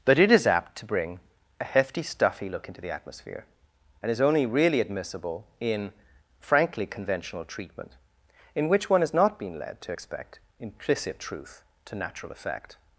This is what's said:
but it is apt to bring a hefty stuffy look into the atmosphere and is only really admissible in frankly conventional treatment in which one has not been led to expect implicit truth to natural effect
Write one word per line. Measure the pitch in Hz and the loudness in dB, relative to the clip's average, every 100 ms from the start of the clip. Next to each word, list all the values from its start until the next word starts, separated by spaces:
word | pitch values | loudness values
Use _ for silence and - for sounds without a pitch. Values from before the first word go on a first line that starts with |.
but | - 135 | 6 6
it | 202 | 8
is | 226 110 | 6 6
apt | 87 - - | 2 -2 -18
to | |
bring | 110 104 82 87 _ _ _ _ | -4 -4 -2 -10 _ _ _ _
a | |
hefty | - 135 135 - | 2 2 2 -4
stuffy | - - 101 - 98 | -8 0 0 0 -8
look | 87 - | -8 -10
into | 90 | -12
the | 90 | -8
atmosphere | 76 - - - 50 - _ _ _ _ _ | -8 -10 -16 -14 -14 -16 _ _ _ _ _
and | 110 | -4
is | 117 | 2
only | 139 156 123 | 4 4 2
really | 123 170 139 | 4 4 4
admissible | 95 98 87 90 87 85 - _ | 0 -4 -6 -8 -6 -8 -12 _
in | 117 107 101 _ _ - _ _ | -4 -2 -4 _ _ -20 _ _
frankly | - 147 165 120 98 | 2 4 4 -2 -6
conventional | - 98 92 - 90 | -6 -4 -4 -4 -10
treatment | 82 - 90 - - - _ _ _ _ _ | -10 -12 -12 -14 -16 -18 _ _ _ _ _
in | - 156 | -4 0
which | 196 - | 0 4
one | 190 | 4
has | 160 | 4
not | 165 208 208 | 4 2 0
been | 98 80 | -10 -8
led | - - | -10 -12
to | - | -10
expect | 87 - 73 - - _ _ | -10 -10 -12 -12 -20 _ _
implicit | 113 - - 143 - - | -16 -8 -2 -2 -2 -10
truth | - 85 71 - _ _ | -10 -12 -12 -20 _ _
to | - | -12
natural | 107 90 - 80 | -8 -8 -8 -14
effect | - 95 60 - - _ | -10 -8 -8 -12 -20 _